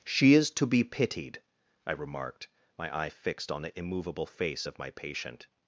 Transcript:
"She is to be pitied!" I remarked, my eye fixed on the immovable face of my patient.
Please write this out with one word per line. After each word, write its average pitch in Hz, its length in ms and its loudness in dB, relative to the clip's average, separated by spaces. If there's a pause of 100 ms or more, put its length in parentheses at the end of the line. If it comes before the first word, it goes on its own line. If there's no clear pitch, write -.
"She - 300 8
is 151 180 6
to - 140 0
be 123 180 4
pitied!" 87 580 -4 (440)
I 82 60 -4
remarked, 71 560 -8 (300)
my 78 280 -6
eye 76 40 -6
fixed - 420 -8
on 73 100 -4
the 80 160 -10
immovable 87 480 -6
face 78 420 -6
of 71 140 -10
my 67 120 -10
patient. 67 560 -12 (200)